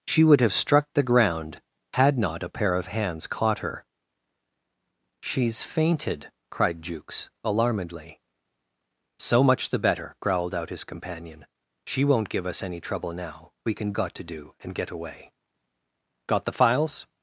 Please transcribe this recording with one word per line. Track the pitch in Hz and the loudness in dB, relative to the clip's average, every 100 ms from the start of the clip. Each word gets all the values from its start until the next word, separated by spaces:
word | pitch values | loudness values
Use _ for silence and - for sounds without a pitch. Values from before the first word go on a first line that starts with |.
| - | 0
She | - | 4
would | 160 143 | 8 8
have | 117 | 6
struck | - - 147 - | 2 4 2 4
the | - | -2
ground | 127 123 104 82 78 - _ _ _ | 4 4 4 0 -6 -12 _ _ _
had | - 139 135 | 2 4 4
not | 92 82 | 0 -2
a | 90 | -8
pair | - 101 | -2 0
of | 90 87 | 0 -2
hands | 107 101 80 - | -2 -2 -4 -8
caught | - 113 107 | -2 0 0
her. | 85 - _ _ _ _ _ _ _ _ _ _ _ _ _ _ | -4 -8 _ _ _ _ _ _ _ _ _ _ _ _ _ _
"She's | - 135 117 113 | -6 -2 0 -2
fainted," | - - 160 156 - 78 - _ _ | -4 0 2 0 -2 -6 -8 _ _
cried | - 101 82 | 0 0 0
Jukes, | 82 80 - - - _ | -8 -8 -8 -10 -10 _
alarmedly. | 113 107 120 110 85 82 80 - _ _ _ _ _ _ _ _ _ - | -2 2 2 0 -4 -10 -14 -20 _ _ _ _ _ _ _ _ _ -14
"So | - 120 | 2 4
much | 135 127 - | 6 4 0
the | 120 | 0
better," | 104 85 80 - | 2 0 -6 -4
growled | 101 92 87 | 0 0 0
out | 90 82 | -4 -4
his | 87 | -8
companion; | - 87 95 82 82 76 - _ _ _ | -8 -8 -8 -10 -10 -14 -20 _ _ _
"she | - 131 | -6 0
won't | 143 123 104 | 4 2 2
give | 101 | -2
us | 90 87 | -2 -4
any | 95 87 | -6 -8
trouble | - 95 85 | -6 -4 -4
now. | 85 85 82 82 _ | -6 -8 -10 -20 _
We | 117 | -4
can | 107 104 | -2 -2
got | 101 92 | -2 -4
to | - | -6
do | 82 80 71 _ | -10 -10 -12 _
and | 92 | -8
get | 92 90 | -6 -6
away. | 85 82 - - _ _ _ _ _ _ _ _ _ - | -6 -10 -12 -20 _ _ _ _ _ _ _ _ _ -2
Got | 104 | -2
the | - | -2
files?" | - 120 127 156 - - _ | 2 2 4 -2 -6 -14 _